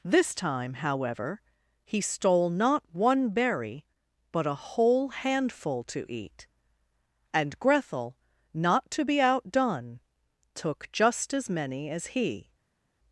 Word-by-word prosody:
This 350 +2 +4
time, 130 -6 -4
however, 140 - -3 0.4
he 215 -3 -2
stole 180 -2 +3
not 240 +12 +2
one 250 +8 +3
berry, 170 - -1 0.5
but 165 -2 -1
a 145 -1 -5
whole 245 +3 +4
handful 255 - -2
to - - -8
eat, 110 -5 -11 0.8
and 145 -2 0
Grethel, 235 - +1 0.3
not 175 - +2
to 310 - 0
be 290 0 +1
outdone, 245 - +2 0.6
took - - -5
just 230 +5 +3
as 275 -4 -2
many 145 -4 -4
as 165 +3 -6
he. 220 - -2
185 Hz, 120 wpm, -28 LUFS, -, 0.8 s, This